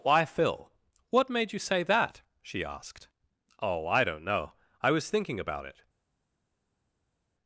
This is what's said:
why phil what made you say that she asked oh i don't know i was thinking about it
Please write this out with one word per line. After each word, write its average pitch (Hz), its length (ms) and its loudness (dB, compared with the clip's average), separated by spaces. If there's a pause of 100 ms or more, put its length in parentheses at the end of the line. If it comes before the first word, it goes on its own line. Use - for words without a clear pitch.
why 156 220 4
phil - 460 -2 (380)
what 254 200 4
made 233 240 -2
you 202 60 -6
say 185 240 0
that 196 380 2 (200)
she 90 240 -6
asked - 420 -12 (520)
oh 87 280 -2
i 117 160 4
don't 80 200 -4
know 87 300 -2 (280)
i 127 100 2
was 156 180 -2
thinking 196 300 -2
about 76 260 -6
it - 180 -18 (1600)